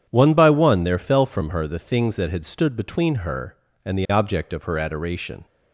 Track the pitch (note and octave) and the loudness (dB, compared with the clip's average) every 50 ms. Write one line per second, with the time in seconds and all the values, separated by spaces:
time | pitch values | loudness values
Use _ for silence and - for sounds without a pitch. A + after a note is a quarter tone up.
0 | _ _ - A#2 C3+ D3+ D#3 D#3+ D#3+ D#3 D3+ D3 E3 D3+ A2 F2+ E2+ F2+ F2+ F2+ | _ _ 4 4 4 6 6 6 6 6 6 6 4 4 4 2 2 0 0 -2
1 | - - C3+ C3+ C3+ - - G2+ D#2+ D2+ F2+ E2 D#2 D2 D#2 E2+ - - B2+ A#2+ | 0 0 2 2 2 0 -2 -6 -4 -4 -4 -4 -4 -4 -6 -10 -6 -4 -2 -2
2 | A#2 A2+ G2+ - F2+ D#2 F2+ F2+ D#2+ - - - E3+ D3+ B2 A2+ G2+ - - - | -2 -2 -2 -4 -4 -4 -4 -6 -8 -10 -4 -2 -2 -2 -2 -4 -8 -6 -4 -2
3 | E3+ E3 D3+ A2 E2+ D#2+ C2 C2 B1 - _ _ _ _ _ _ _ G2 F#2+ F#2+ | -2 -2 -2 -2 -4 -6 -6 -6 -8 -12 _ _ _ _ _ _ _ -6 -4 -2
4 | F#2+ - G2+ G#2+ G#2 G2 G2+ E2 D#2 _ F2 D#2 - F2+ E2 D#2 D#2 D#2 D#2 D2+ | 0 2 2 0 0 0 -2 -4 -4 _ -8 -8 -6 -4 -4 -2 -2 -4 -4 -6
5 | E2 F2 F2 E2+ - - C2+ - F2 _ _ _ _ _ | -4 -6 -6 -6 -8 -12 -14 -16 -18 _ _ _ _ _